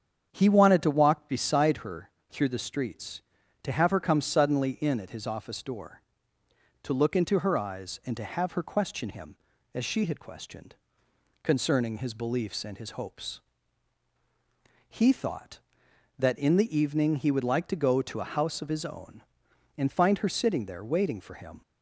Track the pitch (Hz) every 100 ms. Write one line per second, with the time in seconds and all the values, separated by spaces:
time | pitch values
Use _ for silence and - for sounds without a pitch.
0 | _ _ _ - 202 202 196 185 160 143
1 | 147 156 _ 127 - 147 156 147 107 82
2 | - _ _ - 139 123 - - 120 -
3 | - - _ _ _ _ - 147 165 190
4 | - 151 - 160 143 143 135 127 151 123
5 | 95 113 113 110 - 110 - 117 80 -
6 | _ _ _ _ _ _ _ _ - 131
7 | 147 185 170 196 185 147 101 95 92 -
8 | - 120 104 - 180 - - - 196 -
9 | 107 98 76 - _ _ _ 127 123 220
10 | 185 147 - 80 - - - - _ _
11 | _ _ _ _ - 135 - 135 117 107
12 | 127 110 117 123 107 - 107 98 110 -
13 | 104 - - - _ _ _ _ _ _
14 | _ _ _ _ _ _ _ _ _ -
15 | 233 - - 85 - - _ _ _ _
16 | _ - 127 127 143 180 226 151 147 147
17 | 151 147 151 135 123 139 - 175 139 127
18 | - 110 92 - 160 - 147 156 160 87
19 | - 107 _ _ _ _ _ - 139 -
20 | 180 202 196 - 233 165 95 90 107 165
21 | 190 104 - 90 85 78 _ _